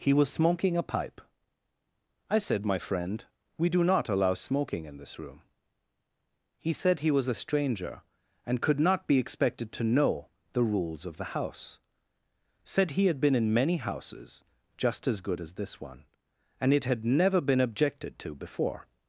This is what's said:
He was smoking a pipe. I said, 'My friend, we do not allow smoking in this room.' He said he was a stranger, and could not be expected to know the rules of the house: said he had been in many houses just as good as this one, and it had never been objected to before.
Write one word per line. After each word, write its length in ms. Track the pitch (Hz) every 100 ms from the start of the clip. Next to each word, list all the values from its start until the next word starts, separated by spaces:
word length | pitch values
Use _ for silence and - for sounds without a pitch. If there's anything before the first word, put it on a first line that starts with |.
He 120 | -
was 180 | 143 143
smoking 440 | - 165 175 185
a 60 | 170
pipe. 400 | - 95 73 - - _ _ _ _ _ _ _ _ _ _
I 120 | 214
said, 260 | - 104
'My 140 | 104 95
friend, 440 | - 92 90 107 - _ _ -
we 100 | 170
do 160 | 175
not 240 | 170 185 -
allow 240 | 98 95
smoking 540 | 92 - 139 139 90 78
in 100 | 71
this 220 | 71 -
room.' 240 | 73 65 _ _ _ _ _ _ _ _ _ _ _ _
He 140 | 139
said 280 | 143 185 180
he 100 | 156
was 180 | 139 123
a 160 | 117
stranger, 560 | - 147 143 101 82 60 _ _ _ _ -
and 160 | 123
could 180 | - 139
not 260 | 165 190 -
be 120 | 135
expected 560 | 123 - 131 - 113
to 180 | - 113
know 380 | 131 139 76 - _ _
the 100 | 123
rules 400 | 117 104 85 80
of 140 | 90 80
the 180 | 95 156
house: 440 | 95 - - - _ _ _ _ _ _ _ _
said 280 | - - 180
he 200 | 147 196
had 80 | 143
been 160 | 143 131
in 160 | 110
many 240 | 110 147 170
houses 680 | 113 71 - 57 - - _ _ _ -
just 280 | 123 - -
as 140 | 104
good 180 | 95 87
as 180 | 82 92
this 260 | 101 -
one, 240 | 69 65 - _ _ _ _ _
and 100 | 131
it 140 | 143 127
had 180 | 117
never 380 | 113 139 185 180
been 180 | 139 131
objected 580 | 123 107 147 - 76 -
to 140 | 82
before. 520 | 71 87 - 120 62 - _